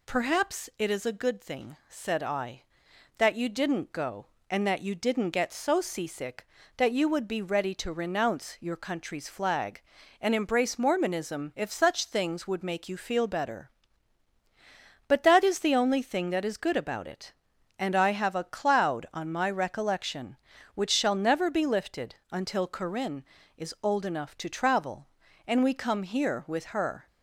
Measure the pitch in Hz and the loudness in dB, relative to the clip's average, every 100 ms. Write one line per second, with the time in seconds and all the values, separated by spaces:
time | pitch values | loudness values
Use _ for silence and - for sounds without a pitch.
0 | - 254 240 339 392 - - - 214 202 | -2 -2 2 0 0 -6 -12 -4 -2 0
1 | 233 202 247 240 - 139 120 147 _ - | -2 -2 -2 -2 -10 -12 -12 -18 _ -12
2 | - 160 135 143 120 113 _ _ _ - | -4 -2 -2 -4 -6 -10 _ _ _ -20
3 | _ - 220 226 247 208 285 240 - - | _ 2 2 2 -2 0 2 2 -2 -4
4 | 135 101 - _ _ 196 202 190 196 190 | -4 -6 -16 _ _ 0 0 0 -4 -2
5 | 240 254 190 175 170 - - 339 349 - | 0 0 0 0 -2 -4 2 2 2 -6
6 | 165 - 127 - _ - - - 247 247 | -8 -6 -10 -10 _ -20 -20 0 2 4
7 | 302 302 214 226 185 202 190 190 185 160 | 2 2 0 -4 0 0 0 -4 -6 -4
8 | 170 196 233 160 - - 170 165 - 170 | -2 2 2 0 -6 -10 -8 -8 -6 -8
9 | - 151 - - 190 160 104 - _ - | -6 -10 -10 -4 0 0 -2 -8 _ -20
10 | - - 208 220 196 233 247 - 254 370 | -20 -4 0 0 2 0 0 2 2 4
11 | 240 170 156 151 147 - 208 - 330 - | 2 0 -4 -6 -6 -6 -6 2 2 2
12 | - 214 175 170 - 185 180 170 - 180 | -2 -2 -2 -4 -4 -4 -4 -6 -8 -10
13 | - 233 226 180 131 107 139 _ _ _ | -2 0 0 -2 -4 -8 -14 _ _ _
14 | _ _ _ _ _ _ - - - _ | _ _ _ _ _ _ -20 -20 -20 _
15 | _ 285 330 359 392 349 320 262 254 269 | _ 6 8 8 6 2 2 4 4 2
16 | 247 190 175 180 208 214 339 294 151 113 | 0 -2 0 0 -2 -2 0 0 -2 -6
17 | 82 - - _ _ _ _ - 190 185 | -6 -14 -20 _ _ _ _ -4 0 4
18 | 196 202 202 185 175 - 285 269 165 120 | 4 2 0 -2 -6 0 4 6 6 0
19 | - 160 160 165 190 190 185 - 214 190 | -6 -8 -6 -2 0 0 -2 0 -2 -2
20 | - 147 123 139 _ - - - 202 - | -4 -8 -12 -16 _ -20 -14 -4 0 4
21 | 214 196 208 294 359 311 302 208 - - | 4 4 4 4 2 2 2 0 0 -10
22 | 117 - _ 180 185 208 180 - 180 214 | -10 -12 _ -6 -2 -2 -2 -4 -4 -4
23 | 247 143 131 - _ _ 160 - 208 202 | -4 -6 -12 -20 _ _ -12 -4 0 0
24 | 190 165 143 - 175 - 262 247 147 104 | -2 -4 -6 -10 -10 0 2 2 0 -12
25 | - _ _ _ - 240 262 269 247 208 | -16 _ _ _ 0 2 2 2 -2 -2
26 | 185 240 269 123 139 160 - 220 160 - | -2 0 0 -2 -2 -6 -4 -2 -2 -4
27 | _ _ | _ _